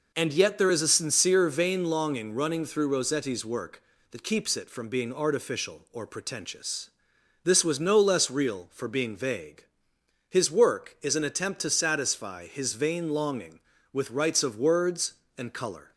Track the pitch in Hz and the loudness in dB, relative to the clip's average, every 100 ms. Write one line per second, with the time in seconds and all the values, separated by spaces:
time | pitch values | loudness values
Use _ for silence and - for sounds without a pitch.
0 | _ - 165 143 208 208 190 165 156 - | _ -2 0 4 4 4 2 4 2 2
1 | 156 - 185 185 170 139 175 190 170 160 | 2 2 4 4 4 2 0 0 0 0
2 | 156 131 110 110 156 165 151 156 147 135 | 0 -2 -4 -4 -2 -4 -4 -2 0 0
3 | 123 151 139 117 110 117 85 - _ _ | 0 -2 -2 -6 -4 -6 -8 -16 _ _
4 | _ 92 - 214 - - 90 - 110 127 | _ -14 -2 -2 0 -6 -6 -12 -4 -4
5 | 117 131 151 139 - 117 - 80 _ 117 | -2 -2 0 0 -4 -6 -6 -12 _ -12
6 | 104 - - 120 87 - - - - _ | -10 -10 -10 -10 -12 -10 -8 -8 -10 _
7 | _ _ _ _ 165 185 165 135 170 214 | _ _ _ _ 2 4 4 0 4 6
8 | 202 175 - 131 135 95 87 - 120 131 | 6 4 2 0 0 -2 -12 -10 -4 -2
9 | 120 98 131 107 76 - _ _ _ _ | -4 -4 -4 -4 -8 -18 _ _ _ _
10 | _ _ _ 185 160 170 220 101 - _ | _ _ _ 2 4 6 6 4 -8 _
11 | 143 147 143 - 190 190 156 - 160 156 | -2 0 -2 -2 -4 -4 -2 0 0 0
12 | 127 - 104 90 87 143 127 107 151 170 | -2 -4 -8 -12 -12 -6 -6 -2 -2 -2
13 | 165 147 147 127 82 80 _ _ _ 135 | -2 -2 -2 -4 -8 -18 _ _ _ -4
14 | 131 123 160 - 143 104 147 175 180 175 | -4 -2 0 0 -2 2 2 4 2 -2
15 | - _ _ - 120 - 117 82 69 | -6 _ _ -12 -10 -6 -8 -8 -16